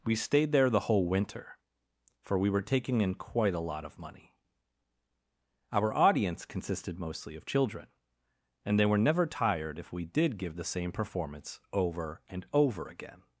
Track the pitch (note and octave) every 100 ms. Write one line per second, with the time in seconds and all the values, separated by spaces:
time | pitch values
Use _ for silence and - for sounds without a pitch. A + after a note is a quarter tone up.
0 | - A2 - D3 D3+ D3 C3 G#2+ - G#2+
1 | F2 F#2 G#2 - - - _ _ _ _
2 | _ _ - F#2+ G2+ G2 G2+ C3+ C3 B2
3 | G2 F2+ - A#2+ G#2+ F2 E2 D2+ D#2 -
4 | D#2+ - - _ _ _ _ _ _ _
5 | _ _ _ _ _ _ _ G#2+ G#2+ A#2+
6 | F#3 E3+ F#2+ E2+ - F#2+ - F#2 - F2
7 | E2 D#2 - D#2 - C#3 B2+ E2 - _
8 | _ _ _ _ _ _ G#2 G#2 G#2 G#2
9 | A#2+ E3+ E3 - A2 E2 D#2 D2+ E2 F2
10 | E2 - E3 G2+ F2+ E2 E2 F2+ F2 -
11 | G#2+ F#2 D2+ D2 - - _ G2+ F2+ E2
12 | D#2+ D2+ _ F2+ - D3 D3 F2+ - -
13 | - - _ _